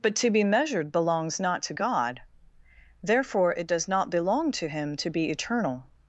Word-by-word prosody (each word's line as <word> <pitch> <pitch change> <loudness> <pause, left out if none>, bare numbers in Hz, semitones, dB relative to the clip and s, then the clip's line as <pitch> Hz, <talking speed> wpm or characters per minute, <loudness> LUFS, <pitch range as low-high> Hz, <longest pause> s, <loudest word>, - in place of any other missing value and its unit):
But 220 -2 +2
to 240 0 +3
be 215 0 +4
measured 205 - +1
belongs 165 -1 0
not 180 -2 0
to - - -3
God. 120 +1 -1 0.8
Therefore 215 -6 +3
it 170 -1 -6
does 170 -1 0
not 190 0 +1
belong 195 - +1
to 165 - -3
Him 145 -1 -5
to 170 - -2
be 160 -1 -1
eternal. 155 - -2
175 Hz, 180 wpm, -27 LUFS, 160-215 Hz, 0.8 s, be